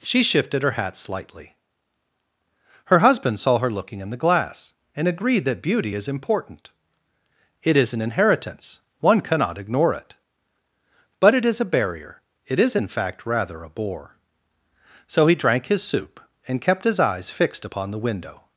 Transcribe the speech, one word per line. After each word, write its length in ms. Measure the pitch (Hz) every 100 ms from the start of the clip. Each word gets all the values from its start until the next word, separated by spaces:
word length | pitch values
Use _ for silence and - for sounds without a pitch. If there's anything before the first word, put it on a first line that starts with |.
She 220 | - 247
shifted 400 | 240 151 - 139
her 80 | 139
hat 260 | 123 95 -
slightly. 580 | - 95 - 85 76 _ _ _ _ _ _ _ _ _ _ _ _ _
Her 140 | - 175
husband 400 | 226 262 131 104
saw 200 | 135 120
her 120 | 123
looking 300 | 101 - 101
in 80 | 98
the 140 | 120
glass; 500 | 160 175 82 - - _ _
and 120 | - 175
agreed 380 | 170 233 240
that 160 | 131 123
beauty 340 | 151 226 113
is 140 | 101 104
important; 640 | 139 139 208 - 123 - _ _ _ _ _ _ _ _ _
it 140 | 165 143
is 160 | 120
an 80 | 113
inheritance; 800 | 113 110 214 - - - - - _ _
one 180 | 160 214
cannot 380 | - 160 95 85
ignore 360 | 101 127 160
it. 220 | 85 _ - _ _ _ _ _ _ _ _ _ _
But 140 | 190
it 100 | 254
is 160 | 233 220
a 120 | 208
barrier; 500 | 151 98 82 76 - _ _ _
it 120 | 131
is 180 | 247 -
in 100 | 101
fact 380 | - 92 - 113
rather 360 | 117 90 82
a 80 | 80
bore. 460 | 80 107 85 73 _ _ _ _ _ _ _ _ - _
So 220 | - 156
he 80 | 170
drank 300 | 127 123 -
his 180 | 202
soup; 380 | - - 76 - _ _ -
and 180 | 127 -
kept 200 | 190 226
his 120 | 196
eyes 320 | 127 92 92
fixed 360 | - 175 -
upon 260 | 104 101 98
the 160 | 107
window. 380 | 117 101 78 71 _